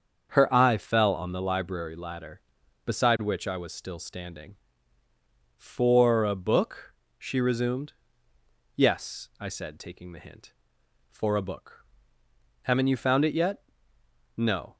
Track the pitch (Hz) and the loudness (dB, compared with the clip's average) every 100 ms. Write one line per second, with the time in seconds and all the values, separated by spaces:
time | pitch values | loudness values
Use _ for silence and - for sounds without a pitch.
0 | _ _ _ - 277 123 127 110 - 113 | _ _ _ 2 4 6 4 2 0 2
1 | 107 82 87 92 95 92 90 90 82 82 | 2 0 -4 -4 -2 -2 -4 -6 -8 -10
2 | 87 85 78 - _ _ _ _ - 113 | -10 -10 -14 -18 _ _ _ _ -8 0
3 | 123 113 104 92 104 92 85 - - 85 | 2 2 0 -2 -4 -6 -8 -12 -10 -10
4 | - 92 90 80 76 104 _ _ _ _ | -12 -12 -12 -14 -16 -20 _ _ _ _
5 | _ _ _ _ _ _ - - 123 123 | _ _ _ _ _ _ -16 0 4 6
6 | 120 113 107 98 92 123 226 - - _ | 6 4 0 -2 2 2 0 -10 -20 _
7 | _ _ - 131 123 117 123 127 147 _ | _ _ -6 0 0 0 -2 -4 -8 _
8 | _ _ _ _ _ _ _ - 127 87 | _ _ _ _ _ _ _ 2 4 4
9 | - - - _ 101 - 82 80 - 90 | -8 -14 -18 _ -10 -8 -10 -10 -16 -14
10 | 90 80 - - - _ _ _ _ _ | -14 -14 -16 -20 -20 _ _ _ _ _
11 | _ _ 107 104 92 85 - - _ _ | _ _ 0 0 -2 -10 -14 -20 _ _
12 | _ _ _ _ _ _ - 127 135 131 | _ _ _ _ _ _ 0 2 2 2
13 | 131 131 156 156 175 202 _ _ _ _ | 2 2 2 0 -2 -4 _ _ _ _
14 | _ _ _ - 117 92 - | _ _ _ -2 0 0 -4